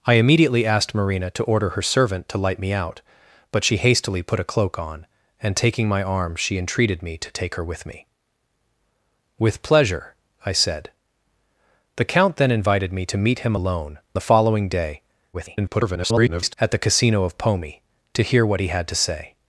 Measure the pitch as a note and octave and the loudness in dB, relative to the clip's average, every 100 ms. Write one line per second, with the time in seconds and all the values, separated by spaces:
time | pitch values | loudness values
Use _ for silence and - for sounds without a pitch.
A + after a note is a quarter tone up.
0 | - A#2+ A#2+ D#3+ D3+ A#2+ A2 G#2+ - G#2+ | 6 6 6 6 6 4 2 0 0 -2
1 | G2 F#2+ F#2 - A#2 A2 G2+ - - C3 | 0 -2 -4 -4 0 0 0 -2 0 0
2 | B2 F#2+ - G2+ F#2+ F#2+ F#2+ G2+ E2+ - | 0 -2 -6 -2 -2 -2 -4 -2 -4 -10
3 | _ _ _ _ _ G#2+ - A2+ B2 A#2+ | _ _ _ _ _ -2 0 2 4 2
4 | - F#2 F2 F#2 F2+ - G2 - D#2+ D#2 | 0 -6 -4 -4 -2 -2 -2 -4 -10 -12
5 | - _ _ _ G#2+ F#2+ A#2+ - G#2+ G2 | -18 _ _ _ -4 0 0 0 0 0
6 | F#2+ F#2+ F2 E2 - F#2+ F2+ - A2+ F2 | -2 -2 -4 -4 -4 -4 -4 0 0 0
7 | E2+ D#2+ - - F2+ - E2+ E2 - - | -8 -10 -12 -8 -6 -6 -8 -10 -12 -18
8 | _ _ _ _ _ _ _ _ _ _ | _ _ _ _ _ _ _ _ _ _
9 | _ _ _ _ A2 - - D#3 A#2+ D#2+ | _ _ _ _ 0 0 2 4 4 -2
10 | - _ _ _ - F2+ - D2+ - _ | -10 _ _ _ -4 -2 -2 -4 -12 _
11 | _ _ _ _ _ _ _ _ _ - | _ _ _ _ _ _ _ _ _ -6
12 | A#2 F3 F#3+ - C3+ A2+ G2+ G2+ F#2 F#2 | 0 4 2 4 2 2 2 2 0 -4
13 | F#2 G2+ G#2+ B2 A#2+ G2+ F#2 F2 D2 D2+ | -4 0 0 0 -2 0 0 -2 -6 -14
14 | _ - - A2+ A2 G#2+ G2 F2+ D#2 D2+ | _ -8 4 4 4 2 0 -2 -4 -8
15 | _ _ _ F2 - - G2 A2 G2 F2+ | _ _ _ -14 -8 -6 -4 -2 -2 -2
16 | F2+ A2+ A#2 E2+ - - A2+ - G#2+ - | 0 2 2 2 -6 -2 -2 0 0 2
17 | A#2+ G#2 F#2 - A2+ G2 D#2 - _ _ | 2 2 0 -2 -2 -2 -6 -16 _ _
18 | _ - A2 B2 A2 G2 F#2+ F#2 E2+ F2+ | _ -4 2 2 2 0 -2 -4 -4 -4
19 | - D#2 - _ | -4 -6 -12 _